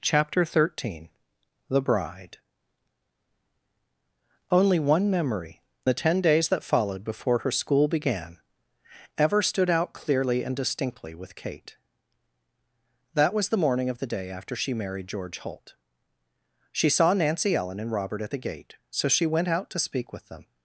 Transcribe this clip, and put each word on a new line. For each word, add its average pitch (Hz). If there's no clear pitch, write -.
CHAPTER 156
thirteen 104
THE 135
BRIDE 95
ONLY 185
one 160
memory 113
the 127
ten 175
days 160
that 180
followed 101
before 117
her 135
school 143
began 117
ever 170
stood 185
out 170
clearly 127
and 127
distinctly 123
with 92
Kate. -
That 156
was 208
the 226
morning 127
of 120
the 135
day 95
after 92
she -
married 95
George 92
Holt. -
She -
saw 165
Nancy 170
Ellen 92
and 113
Robert 104
at 107
the 131
gate 82
so -
she -
went 160
out 170
to 175
speak -
with -
them. 80